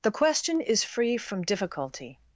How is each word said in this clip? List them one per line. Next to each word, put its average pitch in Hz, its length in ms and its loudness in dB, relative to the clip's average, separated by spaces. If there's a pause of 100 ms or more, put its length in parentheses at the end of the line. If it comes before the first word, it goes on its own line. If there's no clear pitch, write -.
The 220 80 4
question 311 500 2
is 226 220 2
free 240 340 0
from 190 260 -4
difficulty. 139 720 -4 (180)